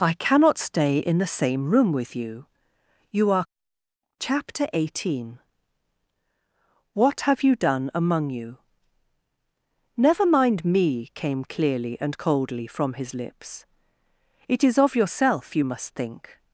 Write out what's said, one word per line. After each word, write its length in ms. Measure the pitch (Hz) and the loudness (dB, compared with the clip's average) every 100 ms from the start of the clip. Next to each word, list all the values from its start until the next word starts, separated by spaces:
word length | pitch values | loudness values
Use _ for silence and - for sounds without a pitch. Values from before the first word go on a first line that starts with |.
"I 120 | 170 | 0
cannot 440 | 165 - 277 311 - | -2 2 4 4 2
stay 400 | - - 147 143 | -4 0 2 0
in 220 | - 170 | 0 0
the 80 | 185 | -2
same 420 | - 131 135 139 | -2 -2 0 2
room 220 | 233 220 | 2 2
with 240 | 143 120 | 0 -4
you. 320 | 120 113 113 - _ _ _ _ _ _ | -8 -8 -10 -18 _ _ _ _ _ _
You 180 | 202 208 | 0 2
are" 160 | 190 185 _ _ _ _ _ _ _ | 2 -2 _ _ _ _ _ _ _
CHAPTER 480 | - 285 - - 285 | -4 -4 -4 -6 -2
eighteen 640 | 165 156 - 196 135 117 120 _ _ _ _ _ _ _ _ _ _ _ _ _ _ _ | -2 -2 -4 -4 -4 -6 -14 _ _ _ _ _ _ _ _ _ _ _ _ _ _ _
"What 280 | 202 262 - | 2 2 2
have 220 | - 269 | -2 2
you 120 | 269 | 2
done 360 | 247 156 131 135 | 2 0 0 -2
among 380 | 170 170 165 147 | 0 0 0 -2
you" 260 | 123 113 123 _ _ _ _ _ _ _ _ _ _ _ _ _ | -6 -10 -16 _ _ _ _ _ _ _ _ _ _ _ _ _
"Never 300 | - 269 339 | 2 2 4
mind 400 | 381 294 254 196 | 4 4 4 2
me," 460 | 170 190 175 123 117 | 2 2 2 0 -8
came 300 | - 151 135 | -6 -4 -4
clearly 560 | 131 - 151 127 120 120 | -6 -2 0 0 -4 -4
and 160 | 147 143 | -6 -4
coldly 480 | 170 143 131 120 | 0 0 0 -6
from 280 | 117 - 143 | -8 -4 -4
his 200 | 127 123 | -4 -8
lips. 540 | 127 120 _ - - _ _ _ _ _ _ _ _ - | -8 -10 _ -20 -20 _ _ _ _ _ _ _ _ -4
"It 160 | 254 | 2
is 160 | 269 240 | 4 4
of 160 | 277 | 2
yourself 600 | 247 196 - 262 165 - | 2 -2 2 0 0 -2
you 100 | 156 | -2
must 300 | 139 127 - - | -2 -6 -12 -8
think. 440 | 120 - - - _ | -8 -10 -20 -20 _